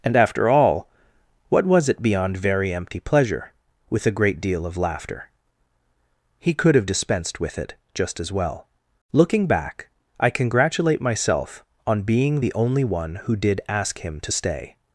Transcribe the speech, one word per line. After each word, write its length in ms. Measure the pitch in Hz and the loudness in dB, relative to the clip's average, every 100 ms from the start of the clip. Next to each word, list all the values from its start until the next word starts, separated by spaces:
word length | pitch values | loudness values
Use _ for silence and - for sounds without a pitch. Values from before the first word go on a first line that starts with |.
And 120 | - | 2
after 340 | 120 107 - 110 | 4 4 2 4
all, 400 | 143 120 78 - _ _ _ _ _ _ | 6 4 2 -6 _ _ _ _ _ _
what 160 | - | 0
was 240 | 185 185 139 | 4 2 4
it 120 | - | 0
beyond 360 | 117 98 95 92 | 0 0 -2 -2
very 360 | 98 98 98 | 0 0 -2
empty 260 | 87 90 - | -4 -6 -10
pleasure, 540 | - 147 120 69 - _ _ _ _ | 0 2 2 -4 -8 _ _ _ _
with 160 | 113 113 | -2 -2
a 40 | |
great 280 | 107 104 80 | 2 0 0
deal 240 | 98 90 | -4 -4
of 120 | 85 90 | -4 -4
laughter? 520 | 87 78 - - - _ _ _ _ _ _ _ _ _ _ _ | -4 -4 -12 -14 -14 _ _ _ _ _ _ _ _ _ _ _
He 140 | 170 | -2
could 220 | 160 165 | 2 4
have 120 | 139 95 | 4 2
dispensed 540 | - - 98 82 - | -4 -2 -4 -4 -6
with 180 | 82 - | -6 -6
it 160 | 71 - _ | -10 -12 _
just 260 | - 90 - | -6 -4 -4
as 120 | 87 | -6
well. 340 | 98 87 - _ _ _ _ _ | -4 -4 -6 _ _ _ _ _
Looking 340 | 139 170 220 185 | 2 4 2 2
back, 420 | 90 131 - - _ _ - | 0 -2 -14 -20 _ _ -2
I 120 | 123 | -2
congratulate 680 | - 123 120 151 - 165 151 | 0 0 2 2 2 0 0
myself 640 | 127 110 - 76 67 - _ _ - | 0 -2 0 0 -2 -14 _ _ -2
on 160 | 107 | -2
being 380 | 101 113 139 147 | 0 0 2 0
the 140 | 120 | -2
only 320 | - 120 135 | 0 0 0
one 360 | 127 87 80 82 | 0 -2 -4 -8
who 120 | - 107 | -4 0
did 240 | 104 98 - | 0 0 -4
ask 320 | 104 98 - | -4 -4 -8
him 200 | 85 76 | -10 -10
to 120 | - | -6
stay. 460 | - 95 73 60 _ _ | -4 -4 -6 -10 _ _